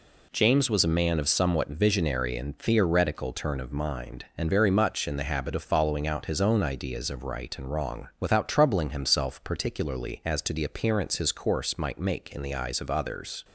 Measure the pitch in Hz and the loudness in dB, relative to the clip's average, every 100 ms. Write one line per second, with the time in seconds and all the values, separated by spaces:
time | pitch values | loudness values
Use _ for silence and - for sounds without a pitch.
0 | _ - _ - 110 135 139 104 82 82 | _ -20 _ 2 4 4 4 2 4 4
1 | 85 82 73 - 90 82 - 76 107 98 | 2 2 0 2 2 2 -2 2 2 4
2 | 78 64 64 62 69 - - 113 87 87 | 2 0 -2 -2 -6 -4 2 4 4 4
3 | 87 - 65 - 78 69 64 71 76 67 | 2 0 -6 -4 -2 -2 -2 -2 -2 -4
4 | 60 62 - - 80 98 107 98 107 - | -8 -12 -12 -4 2 4 4 4 2 -2
5 | - 71 69 69 67 78 - 80 78 73 | -4 -2 -2 -2 -2 -6 0 2 2 0
6 | 76 76 - 80 101 113 76 67 67 60 | -2 -2 -4 0 2 2 2 -2 -4 -6
7 | 57 65 65 58 62 - 65 78 67 57 | -6 -6 -6 -6 -8 -8 -4 -2 -4 -6
8 | - _ 90 107 - - 147 98 73 69 | -12 _ 0 0 2 4 4 4 0 -2
9 | 67 - 67 - - 82 - - 78 65 | 0 0 0 -6 -6 -4 -4 -4 -4 -2
10 | 58 55 85 76 - 78 73 - 113 107 | -6 -6 -2 -2 -2 -2 -4 -2 0 0
11 | - - 80 - 110 78 - - 73 - | 0 -2 -2 0 0 0 -2 -2 -4 -2
12 | 92 85 - - 71 67 62 65 69 73 | -4 -4 -6 -8 -6 -4 -4 -4 -2 -2
13 | 64 50 50 - - | -2 -6 -10 -12 -12